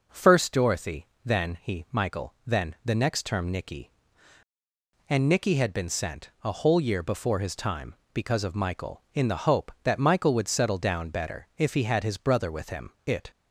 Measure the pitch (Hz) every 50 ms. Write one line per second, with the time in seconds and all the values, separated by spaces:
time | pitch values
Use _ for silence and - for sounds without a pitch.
0 | _ _ - - - 190 180 170 - - - 139 123 120 95 85 - 95 78 71
1 | - _ _ _ _ 120 113 98 85 87 85 - _ - 95 85 80 _ - 110
2 | 98 90 - 80 64 - _ _ _ 117 117 104 90 78 78 _ _ 117 113 110
3 | 127 156 - - - - 123 95 87 90 92 90 - - 85 71 - _ _ _
4 | _ _ _ _ _ - - - _ _ _ _ _ _ _ _ _ _ _ _
5 | _ _ 147 135 135 143 175 190 - 208 170 139 127 104 87 107 90 85 - -
6 | - 85 73 71 - - _ _ - 113 101 - - 151 165 175 151 120 101 90
7 | 82 - 104 - - 123 107 92 101 90 - - - 110 87 73 67 60 - _
8 | _ _ _ 120 104 - 120 107 101 92 82 101 101 92 87 - - - - -
9 | _ _ _ 151 131 113 95 - - 160 143 98 - - - _ _ 127 110 120
10 | 139 151 180 185 - 160 127 117 107 - - - 123 107 98 92 - 101 90 85
11 | 82 82 78 87 80 76 - - - _ _ - - 131 - 143 120 110 123 104
12 | 104 110 101 - _ 135 127 117 101 85 78 78 76 - - 71 58 50 _ _
13 | _ - 117 - _ - _ _ _ _